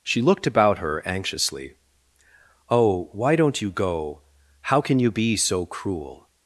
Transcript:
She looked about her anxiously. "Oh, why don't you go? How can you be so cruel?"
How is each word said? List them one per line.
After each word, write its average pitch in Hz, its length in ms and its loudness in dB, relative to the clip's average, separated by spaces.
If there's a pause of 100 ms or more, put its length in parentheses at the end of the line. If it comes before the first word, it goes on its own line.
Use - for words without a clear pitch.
She - 180 -2
looked 170 260 2
about 107 320 4
her 78 280 -4
anxiously. 80 680 -6 (920)
"Oh, 104 420 2
why 123 240 0
don't 151 260 0
you 104 100 -4
go? 82 500 -4 (400)
How 139 200 2
can 139 180 2
you 120 120 2
be 110 260 0
so 90 280 -2
cruel?" 76 600 -8 (180)